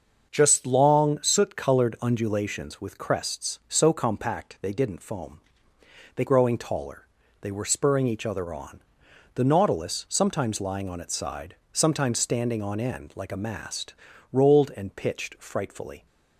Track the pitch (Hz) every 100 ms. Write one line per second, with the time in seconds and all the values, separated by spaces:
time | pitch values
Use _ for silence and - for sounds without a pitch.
0 | _ _ _ - 147 - 127 127 143 147
1 | 151 147 - - 202 - - 131 123 -
2 | 120 117 113 104 104 - 76 - 98 -
3 | - 101 - - - - _ - 160 160
4 | 123 101 120 90 - - 98 104 131 82
5 | - 101 73 73 _ _ _ _ _ -
6 | - - 127 131 123 117 - 85 71 -
7 | _ _ _ _ 104 98 98 - 143 139
8 | 127 110 113 95 85 76 69 - _ _
9 | _ - _ - 131 160 196 92 87 -
10 | - - 196 170 120 104 98 98 98 87
11 | - - 76 71 76 - _ - 160 147
12 | 131 113 - 123 120 113 101 104 127 69
13 | 73 - 95 95 110 98 - - - _
14 | - - _ 127 139 147 135 - 98 -
15 | 123 - - - - 110 98 - - 71
16 | _ _ _